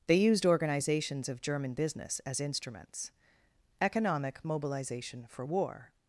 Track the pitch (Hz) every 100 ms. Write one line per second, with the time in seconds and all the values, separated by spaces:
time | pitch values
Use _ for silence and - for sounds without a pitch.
0 | - 175 214 214 185 165 160 143 139 151
1 | - 139 131 123 - 143 135 123 156 -
2 | - - 139 135 143 143 - 101 - -
3 | - _ _ _ _ _ _ _ 196 226
4 | 214 151 135 - 160 156 147 139 135 120
5 | - 127 117 - 131 185 143 - - _